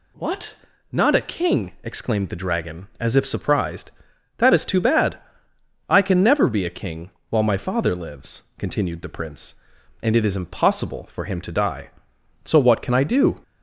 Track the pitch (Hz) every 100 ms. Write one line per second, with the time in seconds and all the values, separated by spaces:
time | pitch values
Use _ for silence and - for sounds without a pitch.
0 | _ - 196 403 - - _ _ _ 131
1 | 233 - - - 349 151 90 - 117 -
2 | - 107 95 90 92 85 82 80 98 -
3 | 117 127 131 - - 143 80 90 - _
4 | _ _ _ _ 254 202 - 185 214 302
5 | 120 - _ _ _ _ _ _ - 170
6 | 196 180 208 294 170 104 87 - 98 80
7 | 87 _ _ 110 107 98 - 233 139 90
8 | 82 71 - - _ - 98 113 92 82
9 | 82 - 80 76 - - _ _ _ _
10 | 113 113 107 95 87 - 180 - 90 -
11 | - - 85 90 - 82 101 71 65 -
12 | _ _ _ _ - 151 123 113 - 123
13 | 151 254 190 - _ _